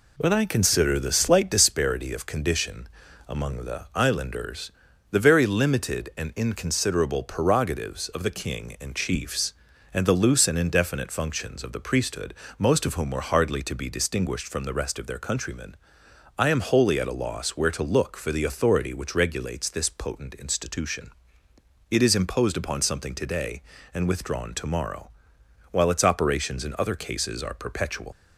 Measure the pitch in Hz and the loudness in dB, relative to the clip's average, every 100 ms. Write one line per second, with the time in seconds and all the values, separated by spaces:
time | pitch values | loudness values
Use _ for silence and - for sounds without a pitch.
0 | _ - 160 214 214 117 95 - 73 71 | _ 0 2 2 2 2 4 4 4 2
1 | 65 - - 180 190 104 - - 69 64 | 0 0 6 4 6 4 4 4 -2 -2
2 | 65 58 - 76 76 80 - 58 62 - | -6 -8 -6 -2 0 0 -2 -8 -18 -20
3 | - - - 71 71 62 60 58 - - | -20 -20 -8 -6 -4 -6 -8 -10 -8 0
4 | 131 87 65 60 53 - - _ _ _ | 0 0 -4 -8 -8 -10 -14 _ _ _
5 | _ 101 127 160 113 101 139 131 - 64 | _ 6 8 8 6 2 2 2 0 -6
6 | 58 - 80 101 113 107 85 - 104 85 | -8 -8 -8 -2 -4 -2 -2 0 2 2
7 | 78 69 65 - 82 113 107 65 52 - | 2 0 -4 0 2 4 2 -4 -8 -8
8 | - - 95 - - 60 58 - 69 - | -8 -4 -4 -4 -6 -6 -10 -12 -8 -6
9 | - 90 - - - - _ _ - - | -2 -2 -2 -4 -4 -6 _ _ -6 2
10 | 95 92 113 143 - 82 85 90 87 71 | 4 6 6 6 4 2 2 2 2 -4
11 | - - 80 - - - 62 60 - 127 | -6 -4 -4 -6 -8 -12 -10 -10 0 0
12 | 117 - 50 - - - 104 156 - - | 0 -6 -12 -14 -18 0 4 4 2 -2
13 | 71 65 - 82 78 71 67 65 65 - | -2 -4 2 2 2 -2 -6 -6 -6 -4
14 | - 101 85 62 - 71 67 67 67 - | -2 0 0 -2 -6 -6 -4 -4 -4 -6
15 | - 62 - 131 - 62 50 - _ _ | -8 -8 -4 -4 -6 -10 -14 -18 _ _
16 | - - - - 135 151 - 127 117 69 | -20 -20 -14 0 2 2 4 6 6 2
17 | 62 62 60 57 - - 80 - 80 120 | -2 -4 -6 -4 -6 0 0 0 2 2
18 | - - 80 78 73 - 120 92 65 64 | 2 -4 -4 0 -2 2 4 4 2 -8
19 | 67 85 87 71 62 62 - 80 - - | -4 2 2 0 -8 -6 -6 -2 -4 -4
20 | 69 - 65 - - - - - 78 - | -8 -8 -12 -12 -6 -4 -4 -6 -4 -8
21 | - - _ _ _ _ _ _ _ 113 | -10 -20 _ _ _ _ _ _ _ 4
22 | 120 101 92 - 117 85 - 73 - 71 | 6 4 2 2 2 0 -4 -2 -2 -2
23 | 71 64 69 85 60 62 - - - 90 | -6 -8 -4 -4 -4 -8 -16 -20 -10 -2
24 | 90 92 - 67 58 57 - 82 58 50 | -2 -2 -4 -6 -6 -8 -4 -2 -2 -8
25 | - - _ _ _ _ _ 92 87 87 | -14 -20 _ _ _ _ _ 2 4 6
26 | 95 85 78 71 - 65 71 - - - | 4 4 2 0 -2 -6 -6 -4 -4 -4
27 | - 57 57 58 - - 65 - - - | -6 -6 -4 -6 -8 -8 -10 -4 -4 -4
28 | 60 - _ | -12 -18 _